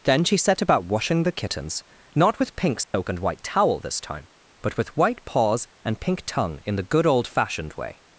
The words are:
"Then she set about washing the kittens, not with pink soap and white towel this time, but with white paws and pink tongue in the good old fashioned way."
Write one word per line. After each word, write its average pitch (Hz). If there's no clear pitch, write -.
"Then 143
she 190
set -
about 139
washing 107
the 175
kittens, -
not 185
with -
pink 143
soap -
and 92
white 87
towel 156
this 71
time, 73
but -
with -
white 208
paws 113
and 110
pink -
tongue 87
in 104
the 98
good 156
old 127
fashioned 87
way." -